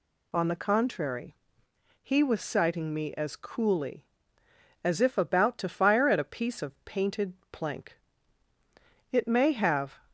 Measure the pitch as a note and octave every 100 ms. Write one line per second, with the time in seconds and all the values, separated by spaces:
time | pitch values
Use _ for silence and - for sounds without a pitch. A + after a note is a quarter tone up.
0 | _ _ _ E3+ E3 E3+ - G#3 A#3+ -
1 | C#3+ B2 - _ _ _ _ _ _ _
2 | _ C#4 C#4+ A3 - G#3 E3+ E3+ D#3+ D3+
3 | D3+ - D3+ - - - A3 F3+ C3+ D#3
4 | _ _ _ _ _ _ _ _ F3+ E3
5 | B3+ - E3+ F3+ A3 - F3+ - G3 A3
6 | C#4 F3+ C#3+ - A#3 - C#3 _ - G3+
7 | G3 G3 G3 F#3 _ - D#3 - - _
8 | _ _ _ _ _ _ _ _ _ _
9 | _ B3+ A#3 A#3 D4 B3 G3 D3 C#3 -
10 | _